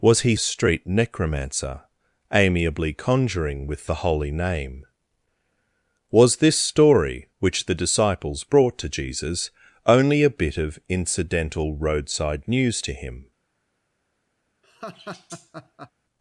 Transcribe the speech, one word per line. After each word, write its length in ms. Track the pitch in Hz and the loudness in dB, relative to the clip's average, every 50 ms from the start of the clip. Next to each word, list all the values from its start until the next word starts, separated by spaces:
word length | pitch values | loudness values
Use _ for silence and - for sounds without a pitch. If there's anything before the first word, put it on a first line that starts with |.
Was 200 | - 110 117 - | 6 6 6 6
he 140 | - 123 113 | 2 0 0
street 500 | 104 - - - - - 92 85 80 _ | 0 -2 -6 -4 0 0 0 0 0 _
necromancer, 920 | 87 92 110 117 - - - 92 78 76 71 67 67 - - - 67 67 71 _ _ _ _ _ _ _ _ _ _ | -2 0 0 0 0 -2 -4 -4 -2 -2 -4 -6 -6 -8 -8 -8 -8 -10 -12 _ _ _ _ _ _ _ _ _ _
amiably 600 | - 107 98 92 90 85 85 82 76 - 82 80 | 2 2 4 4 2 2 0 0 0 -2 -4 -4
conjuring 720 | 73 - - - 127 135 131 117 90 90 78 73 71 69 69 | -4 -4 -2 0 2 2 0 0 -2 -4 -4 -4 -6 -6 -6
with 200 | 73 73 - - | -8 -8 -8 -6
the 100 | - 82 | -8 -6
Holy 340 | - - 87 80 76 76 73 | -2 0 0 0 0 -2 -4
Name? 540 | 73 80 87 92 90 78 69 65 64 67 - _ _ _ _ _ _ _ _ _ _ _ _ _ _ _ _ _ _ _ _ _ _ _ _ _ | -4 -4 -4 -4 -4 -4 -6 -8 -12 -18 -20 _ _ _ _ _ _ _ _ _ _ _ _ _ _ _ _ _ _ _ _ _ _ _ _ _
Was 240 | - 110 123 123 - | 6 6 6 6 6
this 200 | - 156 156 151 | 2 2 2 2
story 680 | - - - - - 151 151 143 101 76 67 62 62 - _ _ _ | 2 -4 -2 4 6 6 6 6 4 2 0 -6 -10 -14 _ _ _
which 260 | - 92 - - - | -2 -2 -2 -2 -4
the 80 | - 92 | -4 -4
disciples 720 | 82 90 - - - 107 104 92 - - 73 73 71 - | -2 -2 -2 0 2 2 0 0 -2 -6 -8 -8 -8 -6
brought 340 | _ 139 143 131 120 - - | _ 4 4 4 4 0 -6
to 100 | - 76 | -12 -10
Jesus 640 | - - 69 65 - - - 76 87 - - - _ _ _ _ _ _ _ | -8 -8 -8 -8 -8 -8 -8 -6 -6 -6 -8 -10 _ _ _ _ _ _ _
only 360 | 110 117 127 135 143 147 147 | 4 6 6 6 4 4 4
a 80 | 147 143 | 2 2
bit 260 | - - 90 73 - | 2 0 -4 -2 -2
of 220 | - 78 76 73 - _ - | -4 -6 -6 -6 -12 _ -4
incidental 880 | 92 92 87 - - - 85 - 90 85 82 78 - 85 78 78 76 | -4 -2 -2 -2 -4 -4 -4 -2 -2 -2 -2 -2 -4 -4 -4 -4 -4
roadside 680 | 73 78 78 76 76 71 - - - 80 76 76 73 - | -4 -2 -2 -2 -2 -4 -6 -6 -4 -4 -4 -4 -6 -4
news 340 | - 117 131 131 120 107 - | -4 -2 0 0 0 -2 -4
to 120 | - - 76 | -8 -10 -10
Him? 320 | - - 65 60 64 64 _ _ _ _ _ _ _ _ _ _ _ _ _ _ _ _ _ _ _ _ _ _ _ _ _ _ _ _ _ _ _ - 208 175 - - 208 190 - _ _ 175 - _ _ - 160 - _ _ - 139 _ _ _ _ _ _ _ | -10 -12 -14 -14 -16 -20 _ _ _ _ _ _ _ _ _ _ _ _ _ _ _ _ _ _ _ _ _ _ _ _ _ _ _ _ _ _ _ -16 -16 -16 -16 -16 -16 -16 -16 _ _ -20 -20 _ _ -20 -20 -20 _ _ -20 -20 _ _ _ _ _ _ _